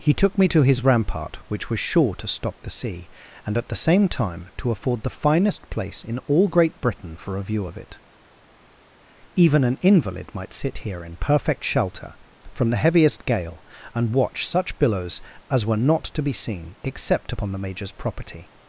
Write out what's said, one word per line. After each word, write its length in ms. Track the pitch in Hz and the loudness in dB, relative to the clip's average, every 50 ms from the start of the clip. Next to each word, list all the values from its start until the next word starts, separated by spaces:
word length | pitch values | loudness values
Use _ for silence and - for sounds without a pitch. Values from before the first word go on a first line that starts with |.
He 140 | - 151 147 | 2 2 4
took 200 | - 196 190 - | 4 2 2 4
me 120 | - 190 | 2 2
to 160 | 185 - 160 135 | 4 4 4 6
his 200 | 135 135 110 113 | 4 4 4 4
rampart, 520 | 135 123 117 107 - - 82 78 78 - - - | 4 4 4 2 0 -2 -4 -4 -8 -10 -14 -8
which 220 | - 104 95 - - | -8 -6 -6 -4 -4
was 100 | 117 104 | -2 -2
sure 360 | - - - 175 147 110 90 | -2 2 2 2 2 2 0
to 200 | - - - - | -4 -4 -4 -4
stop 280 | - - 110 - _ - | -2 -4 -6 -6 _ -8
the 80 | - | -6
sea, 400 | - - - 113 90 87 87 - - - - - - - - | -4 -4 -4 -6 -8 -10 -12 -16 -20 -20 -20 -20 -20 -10 -6
and 120 | 104 107 | -2 -2
at 100 | 117 - | -2 -2
the 80 | - 107 | -4 -6
same 320 | - - 156 170 202 208 | -2 2 4 4 4 4
time 420 | 175 - - 117 92 85 85 87 - _ | 2 2 -2 -2 -2 -4 -8 -12 -12 _
to 160 | - - 120 | -4 -2 -2
afford 320 | 113 - - 131 123 110 - | -2 -2 -2 -2 -2 -2 -4
the 160 | - - - | -8 -8 0
finest 500 | - 147 151 170 196 208 - - - - | 2 2 4 4 2 2 0 -4 -8 -8
place 360 | - 113 98 92 - - - | -6 -6 -6 -6 -8 -10 -6
in 140 | 110 113 127 | -6 -8 -8
all 280 | - - 143 165 202 | -2 0 2 2 2
Great 320 | 185 - 175 165 160 - - | 4 4 2 2 2 0 -2
Britain 380 | - 123 95 - - 82 80 | -2 -2 -2 -2 -12 -12 -12
for 180 | - - - 95 | -10 -8 -6 -6
a 80 | 98 98 | -6 -4
view 240 | 95 107 107 98 | -2 -2 -2 -4
of 120 | 87 90 | -4 -8
it. 200 | - - _ - - _ _ _ _ _ _ _ _ _ _ _ _ _ _ _ _ _ _ _ _ _ _ _ _ - - _ | -12 -14 _ -20 -20 _ _ _ _ _ _ _ _ _ _ _ _ _ _ _ _ _ _ _ _ _ _ _ _ -20 -4 _
Even 300 | 185 175 160 143 151 131 | 4 4 6 6 4 2
an 160 | 120 131 - | 2 0 2
invalid 540 | - 185 208 175 - 98 90 87 87 - - | 4 6 6 6 4 0 -8 -8 -12 -10 -10
might 180 | 95 95 - - | -10 -10 -6 -6
sit 320 | - - 135 - - - | -4 -4 -4 -4 -4 -6
here 180 | 107 92 87 85 | -6 -8 -8 -10
in 140 | 85 85 | -12 -6
perfect 460 | - - - 147 147 - - 147 - - | -4 0 2 2 2 2 -2 -4 -2 -4
shelter 500 | - - 131 104 90 - - - - - - - - _ _ - - - | -2 0 0 0 0 -4 -10 -14 -14 -16 -18 -20 -20 _ _ -20 -16 -2
from 160 | - 131 113 | 0 0 2
the 140 | 117 101 95 | 2 4 2
heaviest 420 | 165 165 175 156 143 - - - | 4 6 6 4 4 2 0 -2
gale, 400 | - 120 98 85 82 - - - - - - - - - | -2 -2 -2 -2 -6 -10 -14 -20 -20 -20 -20 -20 -8 -2
and 180 | 120 120 110 113 | -2 0 2 2
watch 320 | 135 120 - - - - | 2 0 0 0 -2 -2
such 320 | - - 180 180 - - | 0 0 0 -2 -2 -2
billows 420 | - 147 120 104 95 90 87 - - - - - - - _ | 0 0 2 2 -2 -4 -6 -8 -8 -8 -14 -20 -20 -8 _
as 160 | 135 127 104 | 0 0 2
were 180 | 110 113 107 120 | 2 0 2 2
not 200 | 143 160 151 - | 2 2 0 -2
to 180 | - - - | -4 -6 -4
be 120 | 139 143 127 | -4 -2 -4
seen 420 | - - - 104 85 80 85 92 _ - | -4 -4 -6 -6 -8 -10 -14 -14 _ -8
except 500 | 131 - - - - 185 - - - | -8 -6 -6 -2 0 0 -2 0 -6
upon 220 | - - 104 101 | -4 -4 -4 -4
the 120 | 98 98 98 | -4 -4 -6
Major's 280 | 95 95 - 101 95 | -6 -6 -8 -10 -10
property. 580 | - - - 113 - - - - - 82 87 - _ - _ | -10 -6 -6 -6 -6 -6 -10 -10 -12 -16 -16 -18 _ -20 _